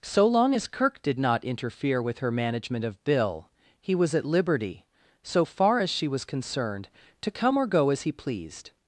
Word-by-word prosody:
So 200 0 +4
long 240 +3 +5
as 230 - -1
Kirk 270 +1 0
did 140 -3 -1
not 120 -4 +1
interfere 125 +2 -2
with 120 0 -4
her 125 -2 -1
management 120 0 -3
of 110 -3 -6
Bill, 110 - 0 0.3
he 190 - -2
was 175 -3 +2
at 155 - +1
liberty, 150 - 0 0.4
so 170 -2 +2
far 205 +9 +3
as 190 - +1
she 155 - 0
was 135 -3 -3
concerned, 115 -7 -5 0.3
to - - -2
come 255 +6 +2
or 270 -1 +2
go 165 - +4
as 140 - 0
he 155 - -1
pleased. 100 - -9
140 Hz, 195 wpm, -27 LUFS, 120-185 Hz, 0.4 s, long